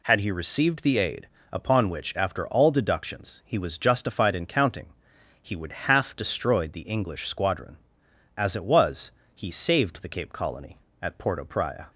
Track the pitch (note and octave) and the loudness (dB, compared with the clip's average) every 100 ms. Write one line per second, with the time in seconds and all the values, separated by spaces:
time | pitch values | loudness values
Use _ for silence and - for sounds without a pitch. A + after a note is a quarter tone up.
0 | - G#2 G#2 F2+ E2+ - D#3+ D#3+ C#3+ A#2+ | 4 2 2 -2 -2 2 2 2 0 2
1 | F2 G1+ - _ _ - - C3 G2+ D#2+ | 0 -4 -14 _ _ -8 2 4 4 -2
2 | - F2 F#2+ - - A#2 B2 C#3 G2+ E2 | -6 -2 -2 -2 -2 4 6 4 2 -2
3 | - - - - _ A2 F2 D#2+ B2 B2 | -2 -10 -12 -16 _ -4 -4 0 2 2
4 | - - G#2+ F#2 E2+ C#3 C#3 F2 - - | -2 2 2 2 -2 2 2 0 -16 -20
5 | _ _ _ _ - F2 D#2 - - C3+ | _ _ _ _ -12 -8 -8 -6 2 2
6 | B2+ - A2 - A#2+ A2 D#2+ E2 E2+ A2 | 2 -6 -4 -2 2 2 0 -8 -4 -4
7 | F2+ D2 - - F#2+ F#2 - - _ _ | -4 -6 -8 0 0 0 -8 -18 _ _
8 | _ _ _ - G2+ G#2 F#2 D#3+ E2 C#2 | _ _ _ -4 -2 -2 4 4 4 0
9 | - _ _ - - - - E3+ F#2+ - | -12 _ _ -10 -6 0 2 2 2 -4
10 | E2+ - E2 - E2+ B1+ C#2+ - _ _ | -8 -8 -8 -4 -4 -4 -14 -18 _ _
11 | F2 - A2 E2+ C#2 G#2+ D#2 G1+ - | -8 -4 -4 -4 -4 -2 -2 -6 -14